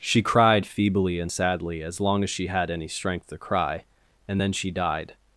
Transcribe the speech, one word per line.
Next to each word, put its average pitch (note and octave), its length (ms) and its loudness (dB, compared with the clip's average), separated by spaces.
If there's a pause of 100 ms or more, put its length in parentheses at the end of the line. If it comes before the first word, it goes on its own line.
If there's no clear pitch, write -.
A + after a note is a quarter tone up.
She A2+ 200 2
cried A2 420 6
feebly F#2+ 540 2
and E2+ 120 -4
sadly E2+ 540 -2
as E2+ 160 -8
long G2+ 240 2
as F#2+ 60 0
she F2+ 180 -4
had F2+ 240 -2
any E2+ 160 -6
strength F2+ 400 -4
to - 100 -12
cry, E2 460 -2 (460)
and G2 120 0
then G2 120 2
she F#2+ 180 -4
died. D#2+ 460 -4 (200)